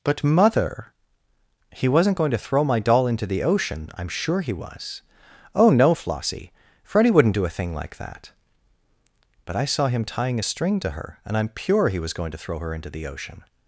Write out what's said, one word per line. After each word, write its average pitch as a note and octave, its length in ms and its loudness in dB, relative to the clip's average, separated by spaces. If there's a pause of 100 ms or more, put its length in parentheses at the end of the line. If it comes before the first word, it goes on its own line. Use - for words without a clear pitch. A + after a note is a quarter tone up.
"But, C#3+ 200 0
Mother! D3+ 680 2 (760)
he - 180 -2
wasn't F3+ 300 4
going D3+ 140 0
to A#2 60 0
throw C3+ 260 0
my C3 160 2
doll A#2+ 280 4
into A#2 180 -2
the F#2 180 -2
ocean, D#2+ 520 -2
I'm F2 140 -8
sure F3+ 320 -2
he B2+ 120 -4
was." - 480 -12 (520)
"Oh, A3+ 160 8
no, C#3+ 240 6
Flossie! - 600 -6 (300)
Freddie A3+ 280 4
wouldn't B2+ 240 6
do G2 100 0
a E2 60 -2
thing F2 240 -6
like D2+ 240 -8
that!" - 340 -14 (1120)
"But F2 100 -6
I A#2+ 80 -2
saw C#3+ 240 -2
him B2 160 0
tying B2 360 -4
a - 20 -2
string F#3+ 400 -2
to E2+ 100 -4
her, - 340 -12
and G#2+ 120 -2
I'm A2 120 0
pure F#3+ 400 0
he F#2+ 100 -2
was E2 140 -4
going E2 180 -4
to D#2+ 80 -10
throw E2 200 -6
her D#2+ 140 -6
into D#2 180 -8
the D#2 160 -8
ocean." C#2+ 360 -12 (240)